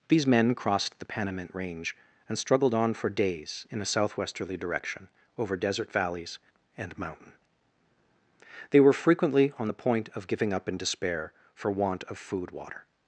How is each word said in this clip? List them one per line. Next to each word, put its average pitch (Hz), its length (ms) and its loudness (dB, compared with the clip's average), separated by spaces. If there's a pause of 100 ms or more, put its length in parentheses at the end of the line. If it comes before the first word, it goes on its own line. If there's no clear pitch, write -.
These 156 200 4
men 120 280 6
crossed - 440 -2
the - 60 -12
Panamint 95 480 -8
Range 87 420 -8 (320)
and 110 100 -4
struggled 131 360 2
on 113 200 2
for 107 160 -2
days 92 600 -2
in 113 120 -6
a 98 40 -6
southwesterly 98 720 -2
direction, 87 500 -6 (300)
over 98 180 -2
desert 98 360 -2
valleys 87 480 -2 (380)
and 87 200 -10
mountain. - 360 -12 (1400)
They 147 80 10
were 139 140 10
frequently 143 680 4
on 107 100 -2
the 104 60 -2
point 113 420 0
of 98 120 -8
giving 107 260 0
up 92 160 -2
in 92 80 -4
despair 87 560 -4 (200)
for - 180 -4
want 95 340 -2
of 98 120 -10
food 90 340 -8
water. 73 340 -14 (240)